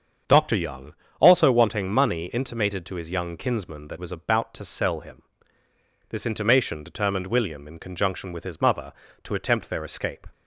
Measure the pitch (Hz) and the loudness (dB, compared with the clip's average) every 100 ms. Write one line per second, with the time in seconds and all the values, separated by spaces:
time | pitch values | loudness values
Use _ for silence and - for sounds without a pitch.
0 | _ _ _ 143 - 101 80 67 67 _ | _ _ _ 4 4 -2 -2 -8 -14 _
1 | _ _ 165 180 147 120 113 107 95 110 | _ _ 8 8 6 6 4 2 0 2
2 | 135 85 85 120 131 117 104 95 85 90 | 2 0 -2 -4 -4 -2 -2 -2 -6 -8
3 | 82 90 87 85 131 120 87 76 76 80 | -4 -4 -4 -4 -2 -2 -4 -12 -10 -8
4 | 85 87 - 110 - - 104 - 98 80 | -8 -6 0 0 0 -10 -10 -2 -2 -2
5 | 80 - _ _ _ _ _ _ _ _ | -8 -18 _ _ _ _ _ _ _ _
6 | _ 110 117 110 107 131 - 76 78 - | _ -4 -4 -2 4 4 2 -6 -8 -2
7 | 101 98 92 120 101 73 73 82 92 90 | -2 -2 0 -2 -2 -6 -12 -12 -10 -2
8 | 98 90 92 85 95 80 131 107 69 _ | -2 -2 -8 -8 -8 0 0 0 -6 _
9 | - _ - 98 - 117 - 85 78 - | -20 _ -6 -4 0 -2 0 -6 -6 -6
10 | 90 71 - - | -6 -6 -16 -18